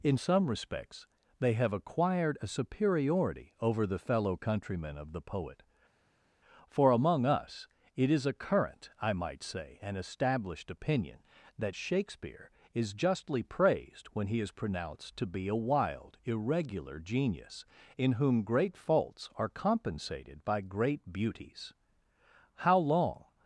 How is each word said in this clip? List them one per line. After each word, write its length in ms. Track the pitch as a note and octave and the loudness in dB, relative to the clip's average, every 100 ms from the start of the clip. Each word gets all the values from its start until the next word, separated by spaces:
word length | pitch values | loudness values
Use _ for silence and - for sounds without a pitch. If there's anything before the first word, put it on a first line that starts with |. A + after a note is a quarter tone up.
In 140 | D3+ C3 | 2 2
some 340 | - F#3+ F3 | 4 4 4
respects 580 | G#2+ - C2+ - - - _ _ _ | -2 -4 -10 -10 -18 -20 _ _ _
they 140 | B2+ | 2
have 200 | A2+ A#2+ | 4 2
acquired 640 | G2 - - F3 F3+ D#3+ C#3 | 0 -4 0 2 2 0 -2
a 80 | G#2+ | -4
superiority 1040 | - B2+ - G#3 E3+ C#3 F3+ B2+ C2 - _ | -4 -6 0 2 4 2 2 0 -2 -12 _
over 260 | A#2 A2+ G#2 | 0 2 2
the 120 | F#2 | 0
fellow 400 | - A#2 G2+ F2+ | 0 2 2 0
countrymen 580 | - G#2+ - F2+ D#2 D2 | 0 -2 -2 -6 -6 -8
of 160 | D#2 | -8
the 100 | E2 | -10
Poet: 400 | - G2+ C#2+ C2+ _ _ _ _ _ _ _ _ _ - _ | -6 -6 -6 -12 _ _ _ _ _ _ _ _ _ -20 _
for 240 | - C3+ | 4 6
among 340 | A#2+ D3+ E3 B2 | 6 4 4 2
us 400 | C#3 - - - _ _ - | 0 -2 -18 -18 _ _ -2
it 120 | C3 | 2
is 160 | D#3 | 2
a 100 | C3+ | 0
current, 560 | - - G3 F2 - - _ | -4 0 0 0 -6 -20 _
I 120 | A2 | -2
might 280 | F#2+ E2 C#2 | -2 -4 -8
say, 380 | - F2 C#2+ B1 | -10 -10 -10 -10
an 140 | G2+ G2 | -8 -8
established 760 | F2+ - C3 C3 F#2+ D#2 - | -8 -2 0 0 -4 -10 -10
opinion, 520 | F2 - D3 D2 A1+ _ - - - | -8 -2 0 -2 -10 _ -20 -20 -6
that 180 | G#2+ | -6
Shakespeare 760 | F#2+ - F3+ G3+ - D2+ A1 - _ _ | -4 -2 -2 -2 -10 -14 -14 -20 _ _
is 200 | A#2 A2+ | -4 -4
justly 500 | G2+ E3+ F#3+ - C3+ | 0 0 0 -2 -4
praised 640 | - - F#3 G2+ - - - | -4 4 4 4 -4 -20 -8
when 200 | G#2+ G2+ | -4 -2
he 140 | A2+ | -2
is 100 | G2+ | -2
pronounced 640 | - A2 F2+ E2+ D2 - - | -4 -4 -2 -4 -10 -14 -8
to 80 | A2 | -6
be 220 | F#2 F#2+ | -4 -2
'a 80 | A2+ | -2
wild 640 | A2+ C#3+ F#2+ C2 - - - | 2 2 2 -2 -12 -10 -4
irregular 760 | A2+ G#2+ E3 C#3+ F#2+ C2 D2+ | -2 0 -2 -2 -6 -8 -10
genius, 640 | E2 B2 C#3 D2+ - - - - - - | -2 0 0 -2 -8 -18 -18 -20 -18 -2
in 160 | C3 | 0
whom 300 | A#2 C#3+ A#2 | 2 4 2
great 320 | G#2 A#2+ F#3+ - | 2 2 0 -4
faults 540 | - D#3 - - - - | 2 2 2 -10 -16 -4
are 120 | G#2+ | -4
compensated 960 | - G3 A3+ - D2+ - C2+ C2 C#2+ | 0 0 0 0 -6 -6 -8 -10 -8
by 160 | - G#2 | -2 -2
great 540 | G2 F#2+ B2 D3 - | -2 -2 0 -2 -6
beauties.' 580 | F2 A2 - C#2+ - - _ _ _ _ _ _ _ _ - | -4 -2 -4 -14 -16 -18 _ _ _ _ _ _ _ _ 0
How 220 | E3+ F#3 | 4 6
long 460 | D3 E3 D3 - - _ | 6 4 2 -2 -18 _